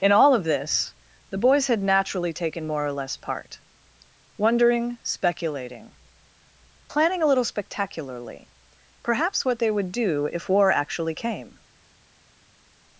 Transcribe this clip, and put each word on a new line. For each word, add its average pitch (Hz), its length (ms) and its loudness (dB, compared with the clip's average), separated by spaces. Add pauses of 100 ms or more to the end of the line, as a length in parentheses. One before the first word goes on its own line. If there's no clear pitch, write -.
In 202 80 4
all 247 220 8
of 196 120 2
this 151 500 -2 (340)
the 190 80 -6
boys 262 300 4
had 214 160 0
naturally 190 500 0
taken 160 320 -4
more 151 180 -2
or 147 80 -2
less 139 260 -6
part, - 420 -8 (760)
wondering, 240 680 2
speculating, 131 920 -4 (920)
planning 339 340 0
a 311 60 2
little 254 180 2
spectacularly, 131 1040 -8 (540)
perhaps 240 420 -2
what 247 140 0
they 220 100 0
would 202 220 -2
do 180 340 0
if 170 240 -6
war 190 220 4
actually 160 420 -2
came. 156 460 -8 (1400)